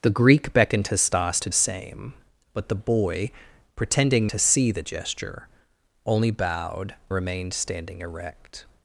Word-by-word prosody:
The 115 - +4
Greek 135 +6 +5
beckoned 105 -6 +3
to 105 0 -3
Stas 90 -2 +2
to - - -5
same, - - -1 0.4
but - - -8
the 95 - -4
boy, 110 -6 -2 0.5
pretending 125 -6 +1
to 105 0 -5
see 125 -5 +5
the - - -7
gesture, - - -9 0.6
only 110 +1 +1
bowed 90 0 -6 0.2
remained 90 -1 -5
standing 85 0 -6
erect. 85 -1 -13
100 Hz, 135 wpm, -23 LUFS, 90-115 Hz, 0.6 s, Greek